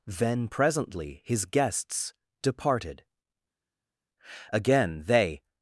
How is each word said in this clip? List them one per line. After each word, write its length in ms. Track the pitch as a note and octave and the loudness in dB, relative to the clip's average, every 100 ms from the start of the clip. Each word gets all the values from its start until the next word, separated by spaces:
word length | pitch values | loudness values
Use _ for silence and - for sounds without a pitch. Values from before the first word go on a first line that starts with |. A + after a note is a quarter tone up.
Then 420 | - F#2+ A#2 B2 A#2 | -12 -2 0 0 -4
presently 720 | - D3 D3+ - F#2 D2 C#2 | 0 0 2 -4 -6 -8 -12
his 200 | - A#2 | -4 -2
guests 680 | F#2 C#3 C3 - - - - _ _ _ | 2 2 2 -2 -6 -6 -8 _ _ _
departed. 640 | C3+ - D3 B2 D#2+ C2 _ _ _ _ _ _ _ _ _ _ _ _ - - - | -2 0 0 0 -2 -12 _ _ _ _ _ _ _ _ _ _ _ _ -20 -20 -4
Again 500 | G#2+ G#2 C3+ F#2+ D#2+ D#2 | -2 4 4 2 -2 2
they 360 | A#2+ F#2+ D2 _ _ | 4 4 -2 _ _